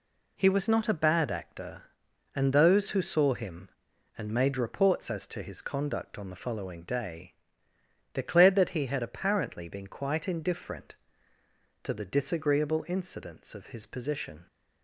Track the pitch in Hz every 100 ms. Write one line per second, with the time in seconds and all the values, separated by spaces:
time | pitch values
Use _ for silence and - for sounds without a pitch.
0 | _ _ _ _ 190 190 190 226 220 160
1 | 156 165 143 87 - - 87 87 - _
2 | _ _ _ 143 135 139 165 196 196 202
3 | 175 - 143 123 101 85 101 _ _ _
4 | _ - 107 113 135 131 117 - 196 180
5 | - 104 - - 95 95 - 135 147 107
6 | - - 98 92 127 110 95 85 85 123
7 | 101 82 90 _ _ _ _ _ _ _
8 | _ - - 170 185 190 180 160 131 135
9 | 113 - 196 208 131 - 85 101 98 -
10 | 139 160 190 170 160 170 - 78 - -
11 | _ _ _ _ _ _ _ _ - 107
12 | 98 139 139 165 147 143 151 156 156 185
13 | - - 90 85 - 101 - 117 - 131
14 | 120 147 - 78 - _ _ _